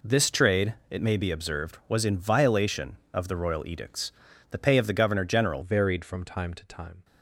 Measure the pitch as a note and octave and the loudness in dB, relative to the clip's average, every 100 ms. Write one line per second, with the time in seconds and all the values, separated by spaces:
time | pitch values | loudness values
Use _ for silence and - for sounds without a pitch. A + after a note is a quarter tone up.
0 | G#2+ C3+ - - B2 F#2+ G#2 - _ F#2 | 2 2 2 4 4 6 0 -4 _ -2
1 | A2 G#2+ F#2+ D#2+ E2 D2 D#2+ - _ A2 | 0 0 0 -4 -4 -6 -6 -12 _ -2
2 | G#2+ G2 G2 A2+ C#3 G#2 G#2 - C2 - | 0 0 2 4 4 4 0 -2 -8 -12
3 | _ F#2+ F2+ F2+ E2+ D#2+ D2 E2+ - - | _ -6 -4 -2 -2 -2 -6 -10 -10 -10
4 | - _ - - _ - C#3+ C3 G#2+ G2 | -10 _ -20 -20 _ -2 4 4 2 2
5 | A2 G2+ F#2 A2+ G#2+ C#2 F#2 G#2 G2 F2+ | 2 2 2 2 2 -2 -2 0 2 0
6 | - F#2 F2+ - F2+ E2+ - - E2+ F2 | -6 -10 -8 -8 -8 -10 -16 -16 -14 -16
7 | _ _ | _ _